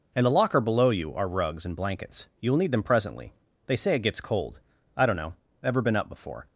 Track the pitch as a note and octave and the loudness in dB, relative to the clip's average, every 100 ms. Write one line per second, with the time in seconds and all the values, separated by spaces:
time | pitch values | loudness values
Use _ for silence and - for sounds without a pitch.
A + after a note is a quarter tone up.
0 | _ C3 B2 D#3 G#3+ D3 A2 A2+ B2+ G2+ | _ 2 4 4 4 2 2 4 4 2
1 | D#2 C2 F#2+ F#2 E2 D#2+ F2+ E2+ G2 F#2+ | -2 -4 -2 0 -2 -4 -8 -4 -4 -4
2 | - - - _ A#2 C#3+ F#3 A#2+ G2+ A#2 | -10 -14 -18 _ 0 2 2 0 4 2
3 | G2+ A#1+ A#1 _ _ _ - B2+ G3+ D3 | 2 -10 -16 _ _ _ -4 0 2 2
4 | G#2 - - G#2+ C2 - _ _ _ - | 0 -2 -4 -4 -4 -12 _ _ _ 0
5 | B2+ F2 D#2 - _ _ B2+ B2+ A#2 G#2 | 0 0 -6 -12 _ _ -2 0 0 -2
6 | - - - A1+ - | -4 -12 -14 -14 -16